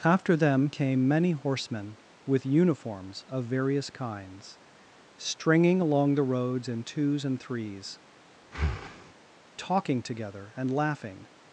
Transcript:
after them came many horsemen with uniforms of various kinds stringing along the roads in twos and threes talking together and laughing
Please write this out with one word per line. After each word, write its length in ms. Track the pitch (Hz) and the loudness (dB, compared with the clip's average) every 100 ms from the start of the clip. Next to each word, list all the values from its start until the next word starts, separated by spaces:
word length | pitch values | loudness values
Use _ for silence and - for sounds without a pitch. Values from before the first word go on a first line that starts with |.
after 320 | 165 190 - | 6 4 4
them 320 | 165 156 135 143 | 4 6 4 2
came 400 | - 139 131 131 | 0 0 4 4
many 260 | 156 180 | 4 2
horsemen 640 | 151 143 131 - 113 101 107 - - | 0 -2 -4 -4 -8 -8 -16 -20 -12
with 180 | - 135 | 0 0
uniforms 800 | 135 147 180 147 117 98 95 98 - | 4 4 4 2 -4 -10 -10 -16 -8
of 160 | 131 | -6
various 460 | 117 131 135 143 135 | -2 -2 0 -2 -4
kinds 680 | - 123 104 95 98 - - - - - - - | -8 -8 -8 -12 -18 -20 -20 -20 -20 -20 -20 -20
stringing 640 | - - - 165 160 175 185 | -12 -10 -4 2 4 4 4
along 380 | 165 143 143 | 2 2 2
the 80 | 143 | 2
roads 460 | 135 127 123 127 123 | 0 0 -2 -4 -4
in 160 | 117 | -8
twos 400 | 113 156 143 147 | -6 -4 -2 -2
and 120 | 139 131 | -4 -6
threes 600 | - 123 107 98 95 - - - - - - - 73 55 - - - - - - - - | -6 -8 -8 -10 -14 -18 -20 -20 -20 -20 -16 -4 -2 -2 -12 -20 -20 -20 -20 -20 -20 -16
talking 480 | - 185 - 127 | -2 -2 0 -4
together 500 | - 117 107 98 101 127 | -4 -8 -10 -12 -14 -6
and 160 | 131 | -2
laughing 560 | 135 151 147 110 98 107 - - | 0 -2 -4 -10 -14 -20 -20 -20